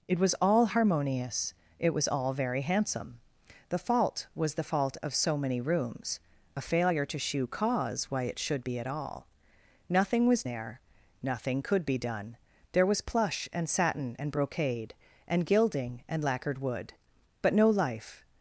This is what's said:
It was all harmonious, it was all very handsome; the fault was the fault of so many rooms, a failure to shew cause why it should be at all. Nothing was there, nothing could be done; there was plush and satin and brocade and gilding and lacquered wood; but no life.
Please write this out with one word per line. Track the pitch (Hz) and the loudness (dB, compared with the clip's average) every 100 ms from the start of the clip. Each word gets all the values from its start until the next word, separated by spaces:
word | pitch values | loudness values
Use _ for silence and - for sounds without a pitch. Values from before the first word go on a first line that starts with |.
| - | 0
It | 170 | 2
was | 190 - | 2 2
all | 190 220 233 | 4 6 4
harmonious, | 233 220 160 139 131 123 - - - _ _ | 4 4 4 2 -2 -2 -4 -6 -10 _ _
it | 165 | 0
was | 151 139 | 2 0
all | 143 131 | 0 -2
very | 135 127 127 | -2 -2 -2
handsome; | 139 190 208 117 107 120 _ _ - - _ | 0 0 0 -2 -2 -8 _ _ -20 -20 _
the | 175 | -4
fault | - 240 185 - - | 2 4 4 0 -10
was | - 156 | -2 -2
the | - | -2
fault | 156 151 135 - | -2 0 0 -2
of | 151 | -4
so | - 185 151 | 0 0 0
many | 135 123 | 0 -2
rooms, | 127 170 120 - - - _ _ _ | 0 0 -2 -6 -8 -10 _ _ _
a | - | -12
failure | - 165 180 160 | -2 2 2 0
to | 139 147 | -2 -4
shew | - 143 | -4 -2
cause | 127 - 220 240 123 107 - | -2 -2 -2 0 -2 -4 -4
why | 131 | -2
it | 123 - | -2 -4
should | - 143 | -4 -4
be | 127 123 | -4 -6
at | 120 | -4
all. | 151 139 - - _ _ _ _ _ _ | -6 -8 -10 -16 _ _ _ _ _ _
Nothing | 180 202 233 240 | 2 4 4 4
was | 247 | 4
there, | 127 117 113 - _ _ _ _ | 0 -8 -10 -12 _ _ _ _
nothing | 135 120 131 131 | -4 -2 -2 -2
could | - 196 | 0 0
be | 147 131 | 0 -2
done; | 120 110 104 117 _ _ _ | -2 -6 -10 -16 _ _ _
there | 185 185 | 2 2
was | 208 | 2
plush | - 226 202 - - | 0 0 0 -2 -6
and | 180 165 | -4 -2
satin | - 165 - 131 - | 0 0 0 -6 -4
and | 147 | -4
brocade | 147 143 - 143 120 110 - _ _ - | -2 -2 -2 -2 -2 -8 -14 _ _ -2
and | 175 165 | -2 4
gilding | 202 226 143 123 120 - | 4 4 0 -4 -8 -6
and | 156 | -2
lacquered | 147 127 143 131 | -2 -2 -2 -2
wood; | 135 113 98 _ _ _ _ _ | -4 -4 -8 _ _ _ _ _
but | 190 | 2
no | 214 220 | 6 4
life. | 208 147 110 - - _ _ | 4 0 -2 -12 -20 _ _